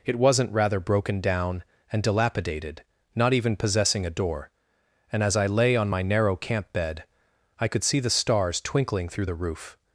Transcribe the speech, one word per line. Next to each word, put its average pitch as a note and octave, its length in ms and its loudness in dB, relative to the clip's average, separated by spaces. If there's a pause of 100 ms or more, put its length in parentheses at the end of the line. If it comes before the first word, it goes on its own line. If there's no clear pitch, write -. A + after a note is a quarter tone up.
It B2 120 0
wasn't B2 340 4
rather G#2 280 2
broken G2+ 420 0
down F2+ 420 0 (280)
and A2 100 0
dilapidated, F2+ 840 -2 (320)
not A#2+ 180 4
even A#2 220 2
possessing G2+ 500 0
a E2+ 40 -4
door, E2 400 -4 (640)
and G#2+ 100 -2
as G#2 140 2
I G2+ 120 2
lay A#2 280 2
on G#2 140 0
my F#2 140 -2
narrow G2+ 340 2
camp - 360 -6
bed D#2+ 320 -4 (560)
I A2+ 80 0
could A2 160 -2
see C#3+ 160 0
the B2 100 -2
stars G2 500 0
twinkling G2+ 500 -2
through G2+ 180 -4
the F2+ 100 -4
roof. E2+ 440 -8 (160)